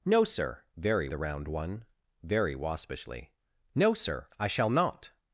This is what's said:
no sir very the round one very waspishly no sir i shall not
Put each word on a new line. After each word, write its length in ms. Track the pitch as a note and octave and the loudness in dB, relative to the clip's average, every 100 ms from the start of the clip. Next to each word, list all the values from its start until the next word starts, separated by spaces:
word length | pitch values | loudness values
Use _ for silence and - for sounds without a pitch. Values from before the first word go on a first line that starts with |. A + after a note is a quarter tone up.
no 200 | F3+ A3 | 6 6
sir 400 | A3+ - C#2 - _ - | 6 2 -2 -4 _ -4
very 320 | G2+ G#2+ C#2 | 0 2 0
the 80 | C#2+ | -2
round 300 | D2+ D2 D2 | -2 -4 -4
one 360 | D#2 E2 G#2+ - _ _ _ | -4 -4 -6 -12 _ _ _
very 320 | E2 G#2+ F#2 | -2 0 0
waspishly 800 | C2+ D2+ D#2+ - C2 A1+ A#1+ A#1+ _ _ _ _ | -2 -4 -4 -6 -8 -8 -12 -12 _ _ _ _
no 200 | C3 G#3+ | 2 2
sir 340 | A3+ - C2+ - - | 2 -4 -6 -8 -4
i 80 | G#2 | -2
shall 240 | - A2 | 2 2
not 420 | C3+ F3+ - - _ _ | 2 0 -4 -18 _ _